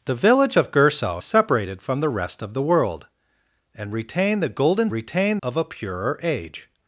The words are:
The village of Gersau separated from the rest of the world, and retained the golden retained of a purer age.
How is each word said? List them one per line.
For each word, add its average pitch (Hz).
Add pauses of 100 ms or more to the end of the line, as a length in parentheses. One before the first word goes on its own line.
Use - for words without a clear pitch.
The 131
village 254
of 147
Gersau 120
separated 110
from 135
the 151
rest 95
of 110
the 135
world, 135 (680)
and 104
retained 185
the 147
golden 185
retained 185
of 123
a 160
purer 104
age. 107 (180)